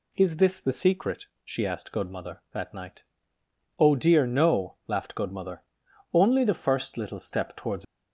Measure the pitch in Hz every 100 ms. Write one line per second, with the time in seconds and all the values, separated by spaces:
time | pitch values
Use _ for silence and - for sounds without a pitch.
0 | _ - 185 160 185 - 135 127 180 185
1 | - 87 - _ - - 101 87 - 110
2 | 92 92 87 85 _ 107 92 101 92 -
3 | _ _ _ _ _ _ _ _ 151 139
4 | 147 165 123 123 165 113 90 _ - 101
5 | - - 98 98 92 87 _ _ _ _
6 | _ 170 208 262 226 - - 135 - -
7 | 104 98 - 113 - - 117 98 92 _
8 | _